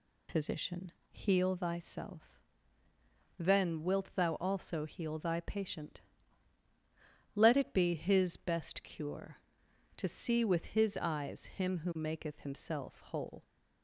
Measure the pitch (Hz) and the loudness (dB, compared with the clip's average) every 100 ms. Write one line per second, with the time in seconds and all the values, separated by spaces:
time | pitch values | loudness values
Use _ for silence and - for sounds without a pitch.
0 | _ _ - 165 151 156 - 175 175 _ | _ _ -4 -2 -2 -4 -6 -8 -10 _
1 | _ - - 185 185 180 175 170 - - | _ -6 2 2 2 0 -4 -4 -6 -8
2 | - 180 - - _ _ _ _ _ _ | -8 -12 -18 -20 _ _ _ _ _ _
3 | _ _ _ - 170 196 180 160 165 196 | _ _ _ -2 4 4 4 0 0 0
4 | 190 - 170 160 185 196 - 160 151 - | 0 0 0 2 -2 -2 -2 -4 -4 -6
5 | 160 156 165 170 - 202 190 - 151 - | -4 -2 -2 -2 -2 -4 -4 -6 -10 -14
6 | - _ _ _ _ _ _ _ _ _ | -20 _ _ _ _ _ _ _ _ _
7 | - _ _ - 220 262 269 190 175 160 | -20 _ _ 6 8 8 4 2 2 0
8 | 175 196 185 - - 170 - - - - | 4 4 4 -2 -2 -2 -2 -8 -10 -8
9 | 147 147 - - _ _ _ _ _ - | -6 -6 -12 -18 _ _ _ _ _ -6
10 | 185 - - 233 226 175 - 220 220 - | -2 0 2 4 4 2 2 2 2 2
11 | 165 151 143 101 - - 185 180 170 160 | -2 -2 -4 -6 -8 -2 0 0 -2 -2
12 | 156 160 151 - 139 139 - 151 - - | -2 -4 -6 -8 -8 -6 -4 -4 -6 -12
13 | - 156 135 - _ _ _ _ | -8 -6 -6 -10 _ _ _ _